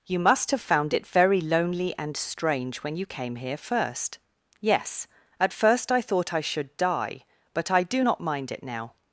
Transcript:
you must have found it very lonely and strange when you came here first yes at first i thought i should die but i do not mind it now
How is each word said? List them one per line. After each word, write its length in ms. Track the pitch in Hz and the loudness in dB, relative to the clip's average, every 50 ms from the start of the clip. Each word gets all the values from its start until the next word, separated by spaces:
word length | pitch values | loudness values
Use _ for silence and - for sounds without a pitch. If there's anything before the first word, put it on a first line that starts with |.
| _ | _
you 140 | - 185 175 | -2 -2 4
must 320 | 175 185 254 - - - | 6 4 4 4 2 -2
have 100 | 277 247 | -2 -4
found 320 | - - 175 151 151 151 - | 2 2 2 2 2 0 -2
it 120 | - - | -2 -2
very 360 | - - 180 180 190 196 185 | 2 4 6 6 6 6 2
lonely 520 | 160 156 165 165 170 175 175 175 180 185 - | 2 2 2 2 2 0 -2 -2 -2 -4 -4
and 200 | - 151 151 143 | -4 -6 -6 -6
strange 600 | - - - - - 165 160 147 131 127 127 127 | -6 -8 -8 -6 -2 0 0 0 0 -2 -6 -8
when 180 | - - 147 160 | -8 -8 -6 -6
you 100 | 170 190 | -6 -8
came 300 | _ - - 127 123 120 | _ -6 -8 -6 -6 -6
here 220 | 117 123 127 139 | -8 -6 -8 -8
first 640 | 151 - - 240 233 165 117 120 - - - - - _ _ _ _ _ _ _ _ | -8 -6 -2 0 0 0 -2 -4 -8 -8 -8 -10 -12 _ _ _ _ _ _ _ _
yes 480 | - 214 196 127 - - - - - _ _ _ _ _ _ _ | 0 0 0 2 0 -6 -10 -12 -12 _ _ _ _ _ _ _
at 140 | 185 190 - | 0 0 0
first 380 | - - 214 240 247 - - | 2 4 4 4 4 0 0
i 100 | 254 254 | 0 0
thought 320 | 233 - 208 180 175 - 175 | 0 0 0 0 0 0 -4
i 80 | 160 | -4
should 340 | 151 - - 156 143 131 _ | -4 -2 -4 -4 -6 -6 _
die 460 | - 180 185 170 131 110 - - - _ _ _ _ _ _ _ | -2 0 0 0 0 -2 -4 -6 -14 _ _ _ _ _ _ _
but 160 | 170 165 - | -4 -2 2
i 120 | 185 180 185 | 2 2 2
do 200 | 180 247 262 | 2 0 2
not 200 | 262 240 - - | 2 2 0 0
mind 300 | 170 160 147 139 135 123 | -2 -4 -2 -4 -4 -6
it 120 | - - - | -8 -10 -8
now 300 | 131 120 113 113 117 _ _ _ _ | -8 -8 -8 -8 -10 _ _ _ _